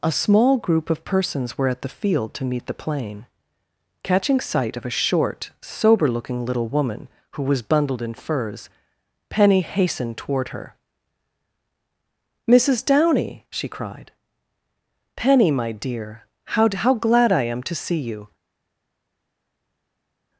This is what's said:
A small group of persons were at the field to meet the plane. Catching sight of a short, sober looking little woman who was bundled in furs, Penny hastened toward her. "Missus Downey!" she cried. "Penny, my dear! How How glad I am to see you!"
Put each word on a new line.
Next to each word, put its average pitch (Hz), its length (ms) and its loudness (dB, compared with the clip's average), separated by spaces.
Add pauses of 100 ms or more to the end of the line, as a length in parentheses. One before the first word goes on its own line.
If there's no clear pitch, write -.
A 160 80 2
small 233 460 4
group 165 320 0
of - 160 -2
persons 147 540 -2
were 135 80 2
at 127 160 -2
the 131 120 -8
field 139 380 -2
to - 120 -6
meet 123 200 -4
the 113 80 -6
plane. 117 540 -6 (720)
Catching 196 380 2
sight 127 360 -2
of - 80 -8
a - 160 -6
short, - 520 -2 (100)
sober 214 460 2
looking 123 360 -2
little 120 240 -2
woman 123 400 -2 (240)
who 143 120 -6
was 135 180 0
bundled 139 400 0
in 117 140 -6
furs, 113 520 -6 (600)
Penny 202 320 4
hastened 151 560 -2
toward 131 320 -2
her. - 260 -12 (1700)
"Missus 247 340 6
Downey!" 269 680 0
she - 160 -8
cried. 113 440 -10 (1040)
"Penny, 240 360 4
my 120 200 0
dear! 110 520 -8 (220)
How 220 280 2
How 202 220 0
glad 233 360 2
I 147 120 2
am 117 180 -4
to 160 140 -8
see 165 240 -4
you!" 107 300 -8 (2000)